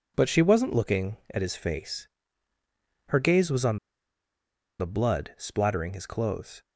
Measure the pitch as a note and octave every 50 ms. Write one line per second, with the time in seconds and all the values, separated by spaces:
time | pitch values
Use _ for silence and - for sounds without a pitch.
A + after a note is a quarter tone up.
0 | _ _ _ - C3 - - D#3+ E3 F3+ G#3+ A3+ B3+ - - A#2 A2 - G#2 F#2+
1 | F#2+ G2 A2 - _ _ - G2+ F#2+ F2+ - - - F2+ D#2+ - - - - -
2 | - _ _ _ _ _ _ _ _ _ _ _ _ _ _ _ _ _ _ _
3 | _ - - C#3 C3+ E3+ F3 F#3 F#3 E3 C#3 B2+ B2+ A#2+ G#2+ G2+ _ _ _ _
4 | _ _ _ _ _ _ _ _ _ _ _ _ _ _ _ - F#2 E2+ G2 G2
5 | A#2 A#2+ G2 C#2+ D#2+ - - _ - - - G#2 G#2 G#2 G#2 F2 D#2+ F2 G2 F#2+
6 | - - - - A2+ G#2+ F#2 E2+ - - - - _ _ _